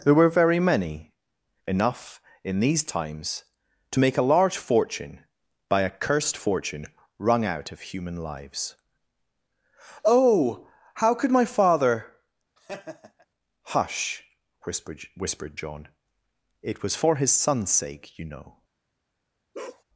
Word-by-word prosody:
There 145 +1 +6
were 165 +1 +8
very 170 0 +4
many; 85 - -1 0.6
enough, 105 +6 -2 0.2
in 95 0 -3
these 150 +7 +2
times, 75 - -6 0.5
to - - +1
make 130 0 +3
a 125 - +2
large 180 +5 +4
fortune - - -2 0.4
by 100 - +3
a 95 0 0
cursed 145 +9 -1
fortune 75 0 -4 0.3
wrung 115 +2 +2
out 85 -8 -5
of - - -17
human 85 -2 -9
lives. 70 -3 -8 1.3
"Oh! 240 +1 +4 0.3
how 225 +1 +3
could 255 +2 -1
my 250 -2 +6
father" 155 - +2 1.6
"Hush!" - - -2 0.4
whispered - - -8 0.2
whispered - - -7
John, 75 -1 -10 0.8
"it - - -8
was 100 -1 -2
for 160 +1 +3
his 135 -4 +3
son's 120 -11 +3
sake, 70 -6 0
you - - -11
know." 75 -4 -16
120 Hz, 115 wpm, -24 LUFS, -, 1.6 s, were